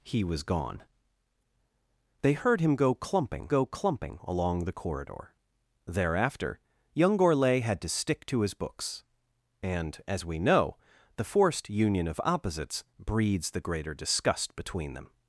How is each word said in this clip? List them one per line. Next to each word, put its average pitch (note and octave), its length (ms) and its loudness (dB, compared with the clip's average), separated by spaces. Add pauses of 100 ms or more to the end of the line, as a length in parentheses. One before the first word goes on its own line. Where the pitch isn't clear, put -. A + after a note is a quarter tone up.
He A2+ 200 0
was E2 200 -2
gone C#2+ 400 -2 (1400)
they C#3 100 6
heard A3+ 280 2
him D#3 140 6
go C3 180 4
clumping - 560 -2
go C3+ 180 4
clumping - 600 -4
along F2 400 0
the F2+ 80 -2
corridor. C#2 600 -8 (540)
Thereafter F2 720 -2 (340)
young F#3 260 2
Gourlay C3+ 420 4
had A2+ 220 -2
to F2 60 -6
stick - 380 -4
to B2 140 0
his G#2 140 2
books. - 500 -10 (580)
And, F2 340 -4 (120)
as F2 180 -4
we E2 140 -4
know, A#2+ 360 2 (400)
the A2+ 80 -4
forced F#3+ 460 0
union G#2 380 2
of - 160 -4
opposites F2 600 -4 (140)
breeds G#2 540 0
the F#2 80 -4
greater D#2 340 -4
disgust - 600 -2
between D2 380 -6
them. - 180 -14 (160)